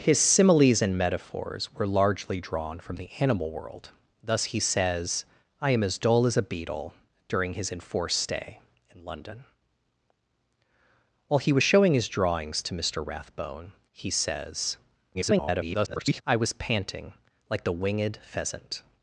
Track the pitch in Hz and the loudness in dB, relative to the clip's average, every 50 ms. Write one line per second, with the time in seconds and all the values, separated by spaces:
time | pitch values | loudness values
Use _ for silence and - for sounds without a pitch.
0 | - 165 147 - - - - - 190 190 175 151 143 131 117 - 113 98 92 92 | 4 4 4 4 4 4 6 6 6 8 8 8 8 6 6 4 2 0 2 0
1 | 90 90 90 90 - - - 92 90 87 90 98 - - - - 107 98 98 98 | 0 0 0 -2 -6 -10 -10 -10 -8 -8 -8 -10 -10 -12 -6 -4 -4 0 2 4
2 | 98 101 101 - - - 98 90 - - 85 80 80 78 80 80 - - 90 87 | 4 4 2 0 -4 -6 -6 -6 -4 -4 -4 -4 -4 -6 -8 -10 -10 -10 -10 -10
3 | 92 - - - 139 135 120 92 78 80 80 78 - - - - - - _ _ | -10 -14 -2 0 2 2 2 0 -2 -4 -6 -8 -10 -10 -14 -14 -18 -20 _ _
4 | _ _ _ _ - 107 110 110 - - - 107 - - - 101 92 90 87 87 | _ _ _ _ -2 -2 -2 0 0 -2 -2 -2 -2 0 0 2 2 2 0 -2
5 | 87 87 - - - _ _ _ _ _ _ _ 147 139 127 113 104 95 - - | -2 -4 -4 -6 -6 _ _ _ _ _ _ _ 0 0 2 2 2 0 -2 0
6 | - 113 117 120 123 123 113 123 104 - 95 85 85 80 76 76 73 80 - _ | 2 4 4 4 4 4 2 0 -2 -2 -8 -8 -6 -8 -8 -8 -8 -10 -14 _
7 | _ _ _ _ _ _ - 95 92 90 85 90 95 - - 87 - - - 95 | _ _ _ _ _ _ -2 -2 -2 -2 -4 -6 -6 -6 -8 -10 -10 -4 -4 -4
8 | 85 82 - - - - - - - - - - _ _ _ _ _ _ - - | -2 -2 -2 -4 -2 -4 -6 -6 -6 -10 -16 -20 _ _ _ _ _ _ -20 -16
9 | 85 87 80 - - 107 110 120 135 _ _ _ _ _ _ _ _ _ _ _ | -12 -12 -12 -12 -12 -16 -16 -16 -20 _ _ _ _ _ _ _ _ _ _ _
10 | _ _ _ _ _ _ _ _ _ _ _ _ _ _ _ _ _ _ _ _ | _ _ _ _ _ _ _ _ _ _ _ _ _ _ _ _ _ _ _ _
11 | _ _ _ _ _ _ 147 139 - 156 143 131 - - - 196 202 185 147 127 | _ _ _ _ _ _ 0 2 4 4 4 4 4 6 6 6 6 6 4 4
12 | 107 - - 104 95 87 85 82 78 78 78 - - - 95 85 80 - - 82 | 2 0 0 2 2 2 2 0 -4 -6 -8 -8 -6 -6 -6 -4 -4 -4 -4 -4
13 | 76 76 76 76 73 - _ - 80 76 69 76 85 98 - _ _ _ _ - | -6 -6 -8 -10 -12 -12 _ -10 -8 -8 -8 -12 -14 -16 -20 _ _ _ _ -10
14 | - 98 - - - - 78 71 73 76 - - - - - _ _ _ _ _ | -8 -4 -4 -2 -2 -4 -4 -6 -8 -10 -8 -6 -6 -6 -6 _ _ _ _ _
15 | _ _ _ 92 92 - 214 185 - 73 90 92 82 82 92 104 104 - - - | _ _ _ -4 0 2 2 2 2 0 0 0 -2 -2 -2 -2 -2 -2 -4 -4
16 | - - - - _ 143 127 110 113 - - _ - - 117 104 92 - - 82 | -2 -2 -2 -2 _ 0 2 2 2 -2 -4 _ -4 -2 0 0 0 -4 -8 -10
17 | 80 - - _ _ _ _ _ _ _ 110 101 - 98 87 87 95 98 104 107 | -12 -14 -16 _ _ _ _ _ _ _ -6 -2 -2 -2 -2 0 0 0 0 0
18 | 107 107 107 - - - - - 78 - - - - _ - - _ _ _ _ | -2 -2 -4 -8 -18 -8 -8 -6 -6 -6 -8 -10 -12 _ -12 -12 _ _ _ _